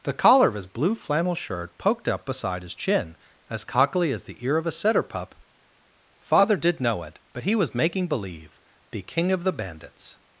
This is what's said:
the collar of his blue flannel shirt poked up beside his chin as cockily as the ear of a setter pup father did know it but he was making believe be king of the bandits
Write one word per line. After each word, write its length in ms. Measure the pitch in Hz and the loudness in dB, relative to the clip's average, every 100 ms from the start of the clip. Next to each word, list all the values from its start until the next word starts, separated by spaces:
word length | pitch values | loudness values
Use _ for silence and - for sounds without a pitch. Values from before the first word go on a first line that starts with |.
the 100 | - | -6
collar 340 | 135 202 269 170 | 2 6 6 6
of 80 | |
his 120 | 104 92 | 2 -6
blue 280 | 113 165 | -2 -2
flannel 400 | 220 - 147 180 | -2 -2 0 0
shirt 420 | 165 - 87 85 - | -2 -4 -6 -6 -2
poked 300 | 196 233 - | -2 0 -2
up 180 | 95 | -2
beside 380 | - 127 98 90 | -4 -4 -4 -4
his 100 | 90 | -8
chin 440 | - - 196 85 - _ _ _ | -6 0 0 -2 -12 _ _ _
as 140 | 113 | -8
cockily 480 | - 123 139 180 170 | 0 2 4 2 0
as 120 | 107 | -2
the 200 | - - | -6 -8
ear 140 | 123 156 | -2 -2
of 80 | |
a 60 | 165 | -2
setter 320 | - 208 214 | 0 2 2
pup 320 | - 92 92 - - _ _ _ _ _ _ _ | 0 -8 -8 -14 -20 _ _ _ _ _ _ _
father 380 | - 165 214 190 | 2 4 4 2
did 220 | 165 151 | 2 2
know 240 | 123 98 | 0 0
it 160 | 78 - _ | -6 -14 _
but 100 | 123 | -6
he 120 | 135 | -2
was 200 | 226 147 | 0 0
making 320 | 117 160 190 180 | 2 0 0 -2
believe 540 | 131 98 82 78 _ _ _ _ | -2 -4 -10 -14 _ _ _ _
be 120 | 107 | -8
king 300 | - - 180 | -4 -2 0
of 120 | 185 | 0
the 100 | 180 | -2
bandits 640 | 143 95 80 - - - - _ _ | -4 -8 -10 -16 -18 -20 -20 _ _